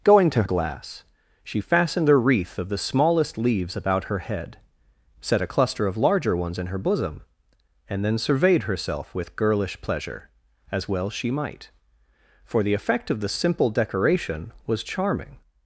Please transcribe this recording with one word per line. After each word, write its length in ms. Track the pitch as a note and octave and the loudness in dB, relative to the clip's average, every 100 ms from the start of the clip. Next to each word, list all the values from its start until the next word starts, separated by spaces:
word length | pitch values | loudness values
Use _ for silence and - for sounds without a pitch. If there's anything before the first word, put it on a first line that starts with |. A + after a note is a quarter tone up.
Going 280 | - G#3 F3 | 8 8 6
to 120 | B2+ | 2
glass, 640 | G2+ F2+ D#2+ C2 - - _ _ _ _ | 2 0 -2 -6 -14 -20 _ _ _ _
she 160 | - G#2+ | -6 -6
fastened 480 | - E3+ E3+ F3+ D3+ | 0 2 2 2 4
a 80 | C#3+ | 6
wreath 420 | A#2+ A#2+ F2 - | 6 2 0 -6
of 120 | F#2 | -4
the 80 | G2+ | -4
smallest 600 | - C3+ D#3+ E3+ D3+ - | -2 2 2 2 0 0
leaves 380 | A#2+ G#2 F2+ G2+ | 0 0 -2 -4
about 340 | F#2+ F#2+ - | 0 -2 0
her 80 | G2 | -6
head, 400 | - F#2+ E2 - _ _ _ _ _ _ | -4 -8 -8 -16 _ _ _ _ _ _
set 200 | - A2 | -2 0
a 60 | F#2 | 0
cluster 400 | - B2+ - G#2 | 0 0 0 -2
of 100 | G2+ | 2
larger 380 | C#3 G3 A#2+ | 2 2 0
ones 240 | F2 F2 F2+ | 0 -2 -4
in 80 | F2+ | -4
her 120 | F#2 | -4
bosom, 440 | C#3 G3 F2+ D2+ - _ _ _ _ _ _ | -2 -2 -4 -6 -18 _ _ _ _ _ _
and 160 | G2 | -2
then 140 | G#2 A2 | 0 0
surveyed 460 | - C3+ F#3 E3+ | 0 2 4 2
herself 500 | G#2 F#2 - D2 - | 0 -4 -4 -6 -6
with 220 | F#2 E2+ - | -8 -8 -2
girlish 440 | G#2+ G#2 F#2+ - | 2 2 0 -6
pleasure, 480 | - D#2+ - A1 - _ _ _ _ | -6 -6 -6 -12 -16 _ _ _ _
as 160 | F#2+ - | -6 -2
well 200 | F#2+ G2 | -2 -2
she 220 | - A#2 | -4 -4
might; 400 | C#3 B2+ - - _ _ _ _ _ _ _ | -4 -6 -10 -20 _ _ _ _ _ _ _
for 220 | _ A#2 | _ 0
the 80 | G2+ | 2
effect 380 | G2+ - A#3+ - | 0 0 -2 0
of 100 | A2+ | -4
the 80 | G2+ | -2
simple 420 | - E3+ - B2+ | -2 -2 2 2
decoration 840 | G#2+ A2 F#2+ A#2 F3 - D#2 F2+ - - | 2 0 2 2 0 -2 -8 -8 -12 -6
was 160 | A2+ | -6
charming. 560 | - - G3 A2+ - - _ _ | -4 -4 -2 -4 -6 -18 _ _